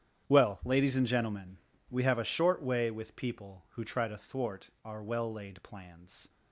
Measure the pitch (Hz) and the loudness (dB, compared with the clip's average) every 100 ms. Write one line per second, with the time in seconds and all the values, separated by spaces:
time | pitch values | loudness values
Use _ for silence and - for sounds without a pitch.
0 | _ _ _ 139 117 98 127 131 139 131 | _ _ _ 6 6 0 0 2 4 2
1 | 123 123 113 101 92 95 _ _ _ 123 | 2 2 0 -6 -10 -16 _ _ _ 0
2 | 131 120 107 - 170 185 131 123 117 110 | 2 2 -2 2 2 2 0 0 0 -2
3 | 110 - 127 117 98 95 _ - 113 127 | -10 -4 -4 -4 -12 -16 _ -8 -4 -2
4 | 117 104 - 131 117 95 - _ 110 107 | -2 -4 -8 -4 -4 -4 -14 _ -12 -10
5 | 104 117 117 110 98 92 - 101 90 85 | -4 -2 -2 -6 -10 -14 -14 -14 -14 -18
6 | 87 - - _ _ | -18 -16 -18 _ _